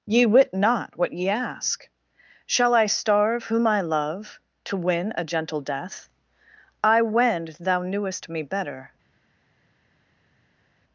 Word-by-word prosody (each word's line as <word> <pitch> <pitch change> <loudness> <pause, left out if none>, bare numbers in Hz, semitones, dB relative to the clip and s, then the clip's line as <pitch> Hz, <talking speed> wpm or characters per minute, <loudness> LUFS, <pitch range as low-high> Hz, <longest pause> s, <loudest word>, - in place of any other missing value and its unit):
Ye 240 +3 +5
wit 250 +5 +6
not 205 +5 0
what 175 - -1
ye 180 +2 -2
ask. 225 +5 -3 0.6
Shall 245 -1 +3
I 225 -2 +5
starve 215 +2 +2
whom 230 +1 0
I 210 -2 +3
love, 160 +5 -4 0.2
to 195 - -4
win 180 +3 -1
a 175 - -4
gentle 160 -1 -3
death? 140 +6 -8 0.7
I 225 +2 +5
wend 225 -6 +1
thou 180 0 0
knewest 190 -1 -5
me 165 -1 -4
better." 145 -5 -7
200 Hz, 125 wpm, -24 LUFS, 170-225 Hz, 0.7 s, wit